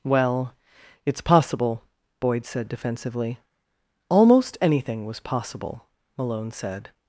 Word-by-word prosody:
"Well, 130 -2 +1 0.5
it's 140 -2 -2
possible," 120 -8 +3 0.4
Boyd 120 -2 -1
said 120 -4 -6
defensively. 120 0 -6 0.7
"Almost 235 +7 +7
anything 130 -10 0
was 110 0 -9
possible," - - -7 0.3
Malone 115 -3 -5
said. 100 -4 -9
120 Hz, 100 wpm, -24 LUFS, 115-135 Hz, 0.7 s, Almost